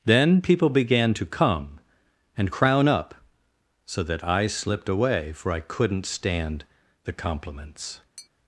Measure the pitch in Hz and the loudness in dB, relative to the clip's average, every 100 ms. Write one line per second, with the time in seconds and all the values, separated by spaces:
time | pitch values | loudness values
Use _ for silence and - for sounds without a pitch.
0 | - 120 151 185 180 175 156 135 120 120 | 6 4 6 4 4 2 4 2 2 2
1 | 117 107 92 - 151 80 71 73 _ _ | 2 0 -4 0 0 0 -6 -16 _ _
2 | _ _ _ - 95 - 131 135 147 107 | _ _ _ -4 -4 2 4 4 4 2
3 | - - _ _ _ _ _ _ - - | -2 -16 _ _ _ _ _ _ -10 -6
4 | 82 80 87 92 107 - 104 104 - 98 | -4 -4 0 0 0 -4 -4 -4 -2 -2
5 | 127 104 76 78 95 82 - - 113 95 | 0 0 -4 -8 -4 -4 -6 -2 0 0
6 | 92 - 98 85 78 76 - _ _ _ | -6 -6 -2 -2 -4 -6 -12 _ _ _
7 | - 92 87 78 - 69 73 - - - | -12 -8 -6 -6 -8 -14 -16 -16 -16 -16
8 | _ - - _ | _ -20 -20 _